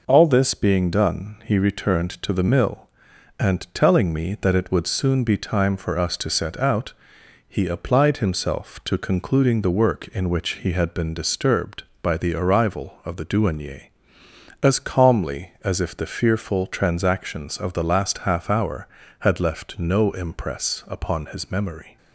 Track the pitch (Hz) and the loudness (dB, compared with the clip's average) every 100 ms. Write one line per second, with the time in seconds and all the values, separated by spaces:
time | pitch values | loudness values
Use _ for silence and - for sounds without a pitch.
0 | - 139 170 131 135 - 104 95 90 95 | 6 6 8 6 2 2 2 4 2 2
1 | 95 82 101 107 - 101 98 - - 87 | 2 0 -10 -14 0 2 2 0 0 0
2 | 87 - - 92 92 135 104 - _ _ | 0 -6 -4 0 2 4 2 -2 _ _
3 | _ - _ - 104 92 - - 156 175 | _ -20 _ -2 0 0 -4 2 4 4
4 | 92 78 85 104 98 92 92 90 85 - | 2 -2 -4 -2 2 2 2 -2 -2 -2
5 | 135 135 117 101 - 107 98 98 - 82 | 0 0 0 -2 0 0 0 0 -4 -2
6 | 87 - 80 - 82 - 135 110 - - | -2 -4 -6 -4 -4 -2 -2 -2 -6 -18
7 | - - - - _ - 87 87 - 127 | -20 -20 -20 -20 _ -2 -2 -2 0 4
8 | 147 147 101 87 - - - - - 92 | 4 2 -2 -2 -4 -4 -8 -14 -4 -4
9 | - 92 - 135 131 113 95 92 110 - | 0 -2 2 2 2 2 0 2 0 0
10 | - - 92 85 - - 98 87 85 - | -8 -4 0 -2 -2 -4 -2 0 -2 -2
11 | 82 80 - - 139 101 80 - - _ | -4 -4 -6 -2 0 0 -2 -14 -20 _
12 | 90 80 90 80 90 101 113 76 69 - | -2 0 -2 0 2 2 2 -4 -12 -12
13 | - 87 80 104 104 76 73 69 - _ | -10 -8 -2 2 2 -2 -8 -14 -18 _
14 | _ _ - - - - 135 131 - - | _ _ -20 -20 -20 0 0 0 -2 4
15 | 131 120 78 71 90 _ 101 92 85 - | 6 6 0 -6 -10 _ -4 -2 -4 -4
16 | 82 - 117 110 - 98 92 - 92 85 | -8 0 2 2 0 -2 -2 -2 -2 0
17 | 92 92 - 80 73 - 92 87 82 92 | 0 -2 -6 -12 -12 -8 -6 -4 0 0
18 | 95 - - 85 - 107 92 76 - - | 0 -4 -2 -2 0 -2 -2 -6 -12 -20
19 | - _ 101 90 85 78 - - 85 98 | -20 _ 0 2 -2 -2 -12 -6 0 2
20 | 107 - 85 - - - - - - 95 | 2 0 -8 -6 -8 -6 -6 -8 -10 -10
21 | - 82 73 92 - 95 98 78 - _ | -4 -4 -6 -12 -6 -4 -4 -8 -18 _
22 | _ | _